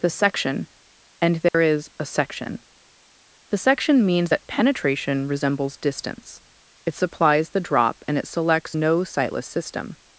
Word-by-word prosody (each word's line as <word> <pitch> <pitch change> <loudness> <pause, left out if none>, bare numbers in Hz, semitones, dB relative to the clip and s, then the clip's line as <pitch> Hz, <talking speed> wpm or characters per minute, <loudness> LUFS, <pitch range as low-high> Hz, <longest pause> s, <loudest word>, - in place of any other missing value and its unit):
The 175 - +3
section 170 -7 0 0.5
and 170 0 +3
there 165 0 +3
is 155 -1 +2
a - - -4
section, - - -4 0.9
the 205 - +1
section 265 +3 +4
means 175 -3 +2
that - - 0
penetration 140 - 0
resembles 140 -1 -2
distance, 140 -1 -6 0.4
it 165 - -3
supplies 160 -3 +2
the 195 - -1
drop 120 -10 +1
and 150 - 0
it - - -2
selects 165 -1 0
no 160 +3 +2
sightless - - -3
system. - - -6
160 Hz, 140 wpm, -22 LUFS, 140-175 Hz, 0.9 s, section